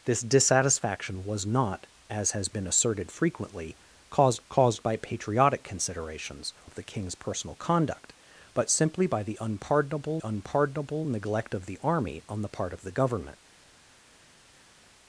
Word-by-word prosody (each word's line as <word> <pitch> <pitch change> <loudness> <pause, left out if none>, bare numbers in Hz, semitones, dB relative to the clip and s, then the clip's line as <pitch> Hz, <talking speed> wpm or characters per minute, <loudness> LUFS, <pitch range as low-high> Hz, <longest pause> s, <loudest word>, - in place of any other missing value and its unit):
This 120 -2 +2
dissatisfaction 130 -5 +4
was 105 0 -4
not, 110 -2 0 0.2
as 105 -2 +1
has 100 -3 -2
been 105 -2 -6
asserted 105 +4 +3
frequently, 105 - -4 0.3
caused 130 -5 +4
caused 125 -5 +4
by 110 -2 0
patriotic 120 +5 +2
considerations 85 -5 -6
of - - -22
the - - -11
King's 95 -5 -7
personal - - -6
conduct, 170 -4 0 0.4
but - - 0
simply 160 +4 +4
by 110 - -1
the 110 -1 -7
unpardonable 145 +8 -1
unpardonable 145 +7 -2
neglect 110 -4 -3
of 95 -3 -6
the 95 -2 -10
army 160 +4 -1
on 105 0 -6
the 100 - -5
part 90 - -6
of 90 - -12
the 95 - -10
government. 130 -3 -1
110 Hz, 140 wpm, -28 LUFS, 100-140 Hz, 0.4 s, dissatisfaction